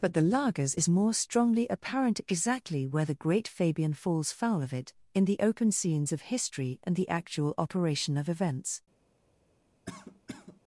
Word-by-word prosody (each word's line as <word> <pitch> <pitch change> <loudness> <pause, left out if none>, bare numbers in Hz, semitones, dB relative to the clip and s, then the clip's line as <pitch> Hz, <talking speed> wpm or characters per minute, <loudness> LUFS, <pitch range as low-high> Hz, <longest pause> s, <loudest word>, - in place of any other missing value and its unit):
But 185 -2 0
the 160 0 +5
lagers 205 - +1
is 170 0 +3
more 195 +6 +4
strongly 235 +1 +3
apparent 250 -4 0
exactly 185 - 0
where 155 +3 0
the 150 -2 -3
great 180 +9 0
Fabian 160 -4 0
falls 160 -2 -1
foul 225 -9 -1
of 130 - -7
it, 130 0 -7 0.2
in 195 0 +4
the 200 +1 +2
open 220 +1 +3
scenes 155 -6 +1
of 160 - -2
history 135 - -3
and 180 - 0
the 185 +1 -1
actual 155 -3 -2
operation 160 -4 0
of 145 +2 -3
events. 170 -6 -2
170 Hz, 155 wpm, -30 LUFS, 150-215 Hz, 0.2 s, the